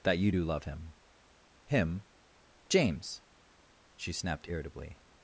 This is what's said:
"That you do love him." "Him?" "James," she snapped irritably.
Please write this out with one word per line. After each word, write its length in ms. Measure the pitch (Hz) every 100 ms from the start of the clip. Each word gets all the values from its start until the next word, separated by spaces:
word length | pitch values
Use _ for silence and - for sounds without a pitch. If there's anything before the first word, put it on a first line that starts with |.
"That 140 | - 87
you 120 | 101
do 160 | 90
love 200 | 80 76
him." 300 | - 76 82 - - - - - _ -
"Him?" 380 | - 139 82 90 - - - - - - -
"James," 520 | 190 123 - - - - - - - - - -
she 180 | - -
snapped 340 | 85 92 76
irritably. 540 | - 85 73 - - - - -